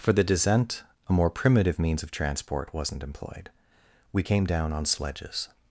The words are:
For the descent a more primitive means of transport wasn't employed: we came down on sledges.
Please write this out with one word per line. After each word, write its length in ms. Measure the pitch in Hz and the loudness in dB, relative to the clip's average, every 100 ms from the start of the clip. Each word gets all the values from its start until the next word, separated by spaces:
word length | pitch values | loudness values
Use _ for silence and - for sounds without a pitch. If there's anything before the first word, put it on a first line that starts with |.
For 120 | - | 4
the 100 | 101 | 4
descent 580 | 92 92 101 113 120 - - _ - | 4 2 4 2 2 -6 -14 _ 0
a 60 | |
more 160 | 90 85 | 2 2
primitive 480 | - 131 123 92 82 | 2 4 4 4 2
means 240 | 82 78 | 0 0
of 80 | - | -4
transport 640 | - 73 69 - 71 69 | -4 -4 -4 -6 -6 -6
wasn't 300 | 80 71 71 | -6 -6 -8
employed: 480 | 69 69 - - - _ _ _ _ _ _ | -10 -10 -12 -12 -18 _ _ _ _ _ _
we 100 | 101 | -4
came 240 | 92 101 | 0 0
down 260 | 92 85 80 | 2 0 0
on 140 | 76 | -2
sledges. 640 | 76 - 73 69 - - - _ _ | -4 -4 -6 -8 -12 -12 -12 _ _